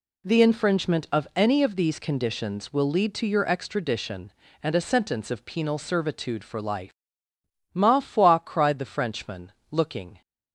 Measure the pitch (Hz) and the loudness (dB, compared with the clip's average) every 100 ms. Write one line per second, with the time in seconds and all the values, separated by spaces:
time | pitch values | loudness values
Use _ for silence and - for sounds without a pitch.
0 | _ _ 185 226 226 226 208 196 - 165 | _ _ 2 6 6 6 2 2 2 -2
1 | - 151 143 - 220 285 277 190 165 151 | 0 -2 -2 0 2 4 2 0 -2 -2
2 | - 139 120 - 107 101 - 143 143 165 | -4 -2 -2 -2 -6 -6 -4 -2 0 0
3 | 214 - 220 208 - - - 208 151 113 | -2 -2 -2 0 0 -4 -4 -6 -2 -4
4 | - 95 98 _ _ _ 156 170 - 247 | -4 -10 -10 _ _ _ -2 -2 0 -2
5 | 214 117 - 120 - 170 151 147 - 180 | 0 -4 -4 -8 -6 -4 -4 -4 -2 -2
6 | 156 - - 110 - 113 104 101 95 _ | -2 -6 -6 -6 -6 -8 -6 -6 -8 _
7 | _ _ _ _ _ _ _ 180 202 269 | _ _ _ _ _ _ _ 2 2 2
8 | 262 - 185 165 - 175 147 139 135 - | 0 4 6 6 0 0 2 0 -4 -4
9 | 120 - - 92 90 _ _ 156 156 113 | -4 -4 -12 -12 -14 _ _ -2 -2 -4
10 | 90 95 _ _ _ | -12 -18 _ _ _